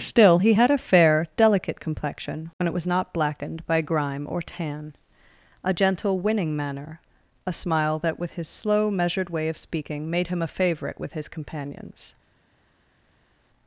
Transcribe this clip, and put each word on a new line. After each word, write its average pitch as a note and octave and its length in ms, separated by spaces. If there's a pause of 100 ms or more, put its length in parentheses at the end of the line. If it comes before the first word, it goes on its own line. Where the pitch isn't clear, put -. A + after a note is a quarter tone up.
Still, F3+ 380
he G#3 160
had A#3 180
a C#4+ 80
fair, D#3+ 560
delicate G#3+ 460
complexion, D3+ 760
when F3 120
it E3 60
was F3 140
not F3+ 280
blackened D#3+ 520
by E3 140
grime D3 480
or E3+ 140
tan; D3+ 520 (720)
a F#3+ 80
gentle, F#3+ 460
winning F3+ 360
manner; D3 460 (460)
a F3 60
smile D#3 480
that, E3 180
with F3 140
his E3 140
slow, G#3+ 440
measured F3+ 400
way D#3+ 180
of E3 80
speaking, D#3 540
made F3 160
him F3 160
a E3 40
favorite E3 540
with D3 140
his D3+ 140
companions. - 840 (1500)